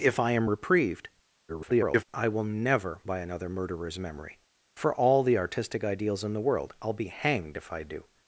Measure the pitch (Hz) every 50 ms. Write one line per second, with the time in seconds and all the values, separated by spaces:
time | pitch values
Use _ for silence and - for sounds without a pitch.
0 | 147 131 120 - 120 117 120 117 113 107 104 - - - 180 175 135 95 82 -
1 | - - _ _ _ _ _ _ _ - 82 80 78 - 127 117 113 87 - 113
2 | - _ - - 113 113 107 110 107 107 107 107 113 127 139 117 95 92 80 -
3 | _ 95 92 92 87 87 90 85 92 87 90 95 92 90 90 82 85 85 80 92
4 | 92 82 76 73 76 78 - _ _ _ _ _ _ _ _ - - 156 - -
5 | 127 127 135 135 131 127 120 101 90 87 - - 113 - - 110 113 104 101 98
6 | 107 104 101 95 107 104 104 107 110 139 127 85 67 - - _ - 110 110 101
7 | 110 90 - - - 147 143 107 82 76 73 - - - 85 80 78 76 78 76
8 | - _ _ _ _